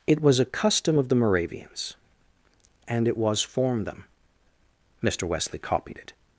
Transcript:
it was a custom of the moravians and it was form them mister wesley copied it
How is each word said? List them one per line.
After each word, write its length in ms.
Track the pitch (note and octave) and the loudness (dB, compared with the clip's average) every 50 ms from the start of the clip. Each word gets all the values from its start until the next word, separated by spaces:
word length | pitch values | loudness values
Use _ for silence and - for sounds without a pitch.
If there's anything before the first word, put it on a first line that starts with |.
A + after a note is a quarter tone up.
| _ | _
it 120 | - D#3 D3+ | 2 2 4
was 200 | D#3 C#3+ C3 B2 | 6 4 4 4
a 60 | B2+ | 2
custom 540 | - - - - G#3+ G#3 - - E3+ D#3 | -2 -2 0 0 0 0 2 0 2 2
of 120 | D3 C3 B2+ | 2 2 4
the 60 | C3+ | 2
moravians 800 | B2 A#2+ G#2+ F#2+ F2 E2+ E2 - - - - - - - - - _ _ _ _ _ _ _ _ _ _ _ _ _ _ _ _ _ _ | 4 4 4 4 2 0 -2 -8 -14 -16 -16 -14 -14 -14 -14 -14 _ _ _ _ _ _ _ _ _ _ _ _ _ _ _ _ _ _
and 200 | - A#2 A#2 A#2 | -6 -2 0 0
it 100 | A#2 - | 0 0
was 240 | A#2 A2 G#2+ G#2+ G#2 | 0 0 0 0 -2
form 420 | - - - C3 B2+ B2+ B2 A2+ F#2+ | -4 -4 -2 -2 -2 0 -2 -2 -4
them 220 | F2 - - - _ _ _ _ _ _ _ _ _ _ _ _ _ _ _ _ _ _ _ | -6 -10 -12 -20 _ _ _ _ _ _ _ _ _ _ _ _ _ _ _ _ _ _ _
mister 260 | - A2 - - F#2+ | -2 -2 -2 -2 -4
wesley 320 | E2 E2+ D2+ - - - D#2 | -4 -4 -4 -4 -6 -8 -12
copied 380 | - - - - - - - | -4 -4 -4 -4 -4 -8 -16
it 160 | - - - - _ _ _ _ | -16 -18 -20 -20 _ _ _ _